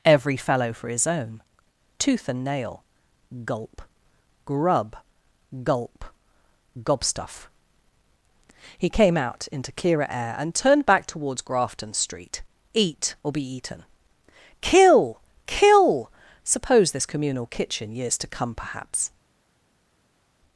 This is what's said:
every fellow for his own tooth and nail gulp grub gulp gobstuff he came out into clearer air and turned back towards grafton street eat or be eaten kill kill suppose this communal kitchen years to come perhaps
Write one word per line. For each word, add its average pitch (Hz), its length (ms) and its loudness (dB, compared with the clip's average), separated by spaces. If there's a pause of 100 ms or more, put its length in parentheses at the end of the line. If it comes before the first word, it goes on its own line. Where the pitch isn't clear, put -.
every 147 340 4
fellow 123 360 0
for - 160 -12
his 120 160 -2
own 120 360 -4 (580)
tooth - 280 -2
and 127 160 -6
nail 131 400 -6 (640)
gulp 110 360 -8 (640)
grub 143 500 0 (680)
gulp 120 420 -4 (760)
gobstuff - 680 -4 (1300)
he 175 120 -2
came 180 280 4
out 123 340 -4
into 135 220 -10
clearer 160 360 0
air 117 300 -6
and 160 160 -6
turned 285 300 4
back 190 200 4
towards 139 360 -8
grafton 120 520 -4
street - 480 -8 (320)
eat 196 500 -2
or 147 80 -4
be 143 120 -6
eaten 127 400 -12 (760)
kill 302 580 6 (280)
kill 359 600 6 (340)
suppose 226 480 2
this - 140 -4
communal 139 400 -4
kitchen - 480 -8
years 120 260 -4
to - 80 -8
come 120 280 -6
perhaps - 560 -8 (1400)